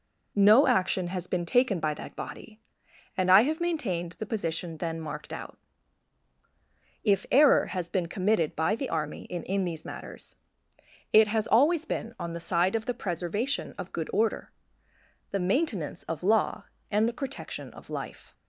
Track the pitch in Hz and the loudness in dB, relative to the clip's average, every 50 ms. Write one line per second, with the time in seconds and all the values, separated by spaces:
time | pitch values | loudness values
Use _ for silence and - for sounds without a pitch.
0 | _ _ _ _ _ _ _ 202 196 202 214 247 - - 240 190 180 - - 190 | _ _ _ _ _ _ _ 4 6 8 8 8 6 4 2 2 0 0 -2 -2
1 | 180 175 185 185 180 - - 175 175 - - 247 262 - 196 160 156 151 151 - | -2 -2 -4 -4 -2 -2 -2 -2 -2 2 2 2 4 4 -2 -2 0 -2 -2 -4
2 | 143 139 - - 135 127 151 - - - - _ _ _ _ _ _ _ _ - | -8 -8 -6 -6 -6 -6 -8 -10 -12 -14 -16 _ _ _ _ _ _ _ _ -20
3 | _ _ _ - 185 180 185 202 247 277 320 - 339 349 349 302 - 214 175 170 | _ _ _ 0 4 6 6 6 6 4 0 0 -2 -2 -2 -2 -2 -2 -2 -2
4 | 175 170 - _ 214 208 233 208 - 160 160 - - 170 165 156 175 165 165 165 | -2 -6 -6 _ -6 -4 -2 -2 -2 -2 -2 -4 -6 -6 -6 -4 -4 -4 -4 -4
5 | 160 156 143 151 - - 156 135 113 - - _ _ _ _ _ _ _ _ _ | -4 -4 -6 -6 -8 -8 -8 -8 -8 -10 -14 _ _ _ _ _ _ _ _ _
6 | _ _ _ _ _ _ _ _ _ _ _ _ _ _ _ _ _ _ _ _ | _ _ _ _ _ _ _ _ _ _ _ _ _ _ _ _ _ _ _ _
7 | _ 220 196 - - - 233 269 311 262 180 147 - 185 - 185 175 - - 190 | _ 2 2 2 0 0 4 4 6 6 4 4 2 0 -4 -4 -4 -2 -2 -2
8 | 170 170 - 202 180 202 220 190 160 - - - 160 170 220 226 294 - - 156 | -2 -2 -4 0 2 2 2 2 2 -2 -2 -2 -2 -2 0 -2 -4 -2 -2 -2
9 | 151 151 151 160 180 - 180 175 - - 196 196 190 180 165 160 - 160 123 135 | -2 -4 -8 -10 -10 -6 -8 -8 -4 -2 -2 0 0 -2 -4 -6 -8 -8 -10 -8
10 | - - - - - - - _ _ _ _ _ _ _ - _ _ _ - _ | -10 -12 -10 -10 -10 -10 -10 _ _ _ _ _ _ _ -20 _ _ _ -20 _
11 | _ _ - 214 220 214 208 220 - - - 233 277 320 349 302 - - 175 143 | _ _ 4 4 4 6 0 -2 2 4 4 4 6 4 2 -2 -2 -2 -4 -4
12 | 151 - - - 175 170 165 170 - - 185 170 175 196 202 220 214 - 233 - | -4 -6 -8 -6 -6 -4 -4 -4 -2 0 2 2 2 2 0 -2 -2 -2 -6 -4
13 | - 196 170 170 180 170 175 208 254 269 - - 156 139 - - 180 - - 170 | -2 -4 -2 -2 -2 -2 -2 -2 -2 0 -2 -4 -4 -8 -8 -8 -8 -6 -4 -4
14 | 156 - - 196 226 208 - 64 - _ _ _ _ _ _ _ _ _ _ _ | -4 -2 0 2 2 2 0 -6 -10 _ _ _ _ _ _ _ _ _ _ _
15 | _ _ _ _ _ _ - 196 180 180 214 302 339 - - 185 151 - - - | _ _ _ _ _ _ -2 0 2 2 2 2 2 0 -2 -4 -4 -6 -6 -10
16 | - - 170 151 - 190 220 208 156 - - - - _ _ _ _ _ 196 214 | -6 -6 -6 0 2 2 4 4 2 -2 -6 -10 -14 _ _ _ _ _ 0 2
17 | 220 233 - - 277 262 - - 156 - - - 143 123 - - - - 151 143 | 2 0 0 -4 -6 -4 -4 -10 -10 -10 -10 -10 -10 -10 -12 -14 -8 -6 -4 -4
18 | 127 - - - - - _ _ _ | -4 -6 -10 -16 -20 -20 _ _ _